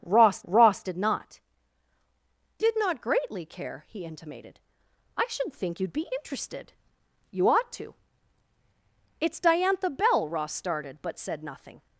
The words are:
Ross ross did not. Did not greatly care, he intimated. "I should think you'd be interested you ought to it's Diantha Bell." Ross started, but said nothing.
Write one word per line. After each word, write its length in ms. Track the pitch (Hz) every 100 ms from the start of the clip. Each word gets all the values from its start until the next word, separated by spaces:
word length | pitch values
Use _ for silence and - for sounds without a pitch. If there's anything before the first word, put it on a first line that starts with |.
Ross 400 | 170 214 220 -
ross 400 | - 196 226 185
did 160 | 185 175
not. 420 | 208 175 - - _ _ _ _ _ _ _ _ _ _ _ _
Did 180 | 440 440
not 240 | 403 285
greatly 440 | 220 392 605 196
care, 400 | 160 - 135 135 -
he 180 | 147
intimated. 540 | 165 160 151 120 107 - _ _ _ _ _ -
"I 100 | 494
should 260 | - 453
think 260 | - 180 170
you'd 140 | 190
be 160 | 285 330
interested 600 | 523 - 277 - 139 - _ _ _ _ _ _
you 160 | 185 190
ought 220 | 349 523
to 220 | - - - _ _ _ _ _ _ _ _ _ _ _ _
it's 180 | 330 -
Diantha 560 | 349 330 370 381 370
Bell." 320 | 269 403 269 151
Ross 260 | 160 151
started, 480 | - 185 156 135 151
but 180 | 180 -
said 240 | - 151
nothing. 380 | 151 135 - 156 _